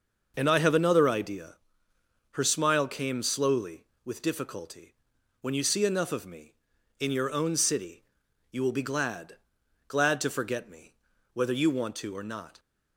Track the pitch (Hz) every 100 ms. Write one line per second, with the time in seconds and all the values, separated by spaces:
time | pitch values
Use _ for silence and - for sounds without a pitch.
0 | _ _ _ - 139 160 160 156 170 170
1 | 143 110 104 98 82 - _ _ _ _
2 | _ _ _ - 135 - 151 151 139 -
3 | 135 127 110 - 139 135 92 80 _ _
4 | - - 165 156 131 98 82 - - _
5 | _ _ _ _ 131 139 139 202 208 185
6 | 170 127 92 82 76 _ _ _ _ _
7 | 139 131 135 147 160 160 - 143 87 82
8 | _ _ _ _ _ 127 131 127 127 143
9 | 135 95 82 - _ _ _ _ _ 143
10 | 147 147 139 - 107 123 78 82 - _
11 | _ _ _ 120 123 127 156 131 110 107
12 | 110 95 104 110 82 - _ _ _